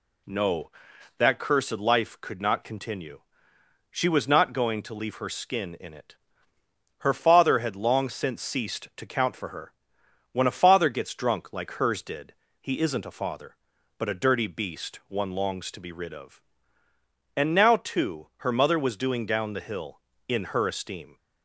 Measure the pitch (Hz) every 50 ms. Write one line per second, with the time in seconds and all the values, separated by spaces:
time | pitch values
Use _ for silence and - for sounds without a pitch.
0 | _ _ _ _ _ - 98 101 104 98 85 80 76 - _ - - - - -
1 | - - _ _ 117 127 123 - - - 147 139 123 - 117 98 104 113 120 120
2 | 110 - - _ - - 107 90 98 104 113 - _ - 113 101 - 117 107 95
3 | 82 76 71 69 _ _ _ _ _ _ _ _ _ _ _ _ _ _ - -
4 | - 180 160 147 117 135 143 156 180 - 131 - 120 113 110 107 101 - 113 107
5 | 110 110 - - 107 92 - - - _ 123 117 101 87 85 - 92 82 78 73
6 | - - - _ _ _ _ _ _ _ _ _ _ _ _ _ _ _ _ _
7 | - 143 135 - - 165 170 175 165 156 135 117 117 117 95 98 104 117 127 135
8 | 135 123 - - - 135 117 - - - - 135 113 98 - - - - _ -
9 | 113 - - 139 131 127 - - 104 85 92 82 78 - _ _ _ _ _ _
10 | _ _ _ _ _ _ _ 120 127 127 - - - 180 190 185 175 143 113 127
11 | 107 - - - 123 123 110 90 - - - 92 90 - - - 139 120 110 98
12 | - - 85 76 71 - _ _ _ _ _ _ _ 131 131 - 160 151 135 113
13 | - 92 - - 101 90 80 73 76 - _ _ _ _ _ _ _ _ _ _
14 | 113 101 98 90 131 131 127 117 113 98 80 - 107 92 80 - - - - -
15 | _ _ 98 101 101 95 92 95 98 98 95 92 90 - - - 87 90 82 85
16 | 87 82 78 73 69 67 - _ _ _ _ _ _ _ _ _ _ _ _ _
17 | _ _ _ _ _ _ _ 139 143 156 165 185 208 233 233 208 _ - - 180
18 | 143 101 85 78 78 _ _ _ - 127 120 120 139 151 170 160 139 127 107 92
19 | 127 131 127 120 113 98 110 110 110 107 104 98 - 110 107 92 80 71 - _
20 | _ _ _ _ _ - 123 110 92 - - 123 107 92 - - - - 95 85
21 | 71 73 71 _ _ _ _ _